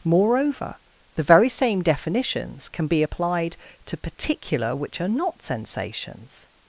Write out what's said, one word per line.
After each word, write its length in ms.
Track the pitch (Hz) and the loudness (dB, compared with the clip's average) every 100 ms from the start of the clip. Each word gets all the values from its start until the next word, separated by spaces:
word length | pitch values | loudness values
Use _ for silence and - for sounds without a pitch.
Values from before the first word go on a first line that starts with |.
Moreover, 720 | 165 170 208 254 294 269 - - _ _ _ | 4 4 4 2 0 -2 -8 -10 _ _ _
the 80 | - | -4
very 260 | 147 170 247 | 6 8 8
same 320 | - 247 196 | 2 0 2
definitions 880 | 170 143 - 208 254 - 120 127 - | 2 0 0 -2 -2 -4 -6 -8 -8
can 180 | - 151 | -4 0
be 160 | 160 | 2
applied 540 | 151 - 175 175 170 - - - - | 0 0 -2 0 -2 -6 -18 -12 -8
to 120 | - | -6
particular 760 | - - - 294 - 135 113 135 | -8 -2 -2 -2 -2 -2 0 -2
which 260 | 143 - | -6 -4
are 60 | 180 | -2
not 340 | 233 349 - | 0 -2 -4
sensations. 1040 | - 120 104 - 98 - - - 117 - - _ | -4 -4 -4 -4 -4 -8 -10 -14 -18 -18 -20 _